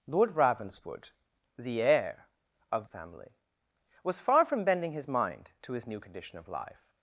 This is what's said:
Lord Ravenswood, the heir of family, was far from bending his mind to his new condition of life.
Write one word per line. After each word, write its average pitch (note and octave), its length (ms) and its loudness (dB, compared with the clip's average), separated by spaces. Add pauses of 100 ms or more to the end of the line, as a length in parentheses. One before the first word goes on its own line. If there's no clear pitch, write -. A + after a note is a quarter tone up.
Lord F3+ 280 2
Ravenswood, B2 720 0 (500)
the A#2+ 200 -4
heir A#2 480 2 (440)
of A2 160 -2
family, E2+ 540 -16 (640)
was F3+ 160 -4
far D4+ 240 6
from B3 220 0
bending F3 260 2
his D3+ 160 -8
mind G#2 440 -2 (100)
to - 120 -10
his A#2+ 140 -6
new G#2+ 140 -8
condition F#2 360 -14
of E2+ 120 -16
life. - 400 -10 (120)